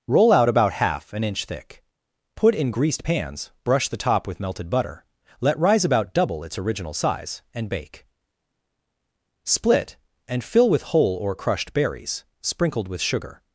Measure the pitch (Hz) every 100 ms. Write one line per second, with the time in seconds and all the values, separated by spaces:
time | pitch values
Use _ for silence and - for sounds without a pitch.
0 | - 143 233 170 120 117 104 - 104 73
1 | - 107 110 98 - 80 - - _ _
2 | _ _ _ - 220 196 135 110 156 -
3 | - 165 73 71 - _ - 131 - 113
4 | 127 107 - 87 95 92 85 123 120 76
5 | _ _ _ _ 131 151 175 214 175 120
6 | 98 170 147 80 82 - 95 104 82 76
7 | 147 92 82 - _ 120 107 95 73 -
8 | _ _ _ _ _ _ _ _ _ _
9 | _ _ _ _ - - 226 147 - -
10 | _ _ - 123 - 226 240 151 - 160
11 | 110 92 101 95 - 101 - 147 131 67
12 | - - _ _ - - 170 120 95 90
13 | - 127 - - _